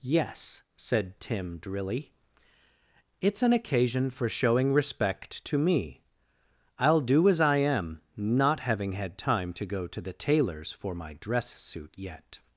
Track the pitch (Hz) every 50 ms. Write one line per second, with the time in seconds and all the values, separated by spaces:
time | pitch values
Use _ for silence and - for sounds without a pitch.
0 | - 127 151 165 127 98 - - - - - - _ _ _ - - - 127 110
1 | 98 92 - _ - - 120 101 92 87 85 82 - 95 95 98 98 95 107 135
2 | - _ _ _ _ _ _ _ _ _ _ _ _ _ _ _ _ _ _ _
3 | _ _ _ _ 180 202 202 - 247 240 240 233 240 - 147 120 127 120 117 127
4 | 131 135 123 - 123 110 - - - 117 117 127 131 135 135 147 143 - - _
5 | 110 98 95 - - - - - _ - - 143 147 175 180 127 82 69 65 _
6 | _ _ _ _ _ _ _ _ _ _ _ _ _ _ _ - - 147 165 160
7 | 135 117 135 151 175 196 185 160 160 147 143 143 139 147 139 110 87 80 80 78
8 | _ _ _ 110 101 107 120 131 139 143 156 - - 127 113 101 101 98 95 101
9 | 101 92 92 - - 139 120 98 90 90 90 - 107 90 101 95 90 85 - 110
10 | 87 92 90 _ - - 151 160 131 92 80 78 78 - - _ - 98 87 87
11 | 80 78 76 73 - 101 120 123 - - - - - - - 85 76 76 - -
12 | 95 90 80 - _ _ - - _ _ _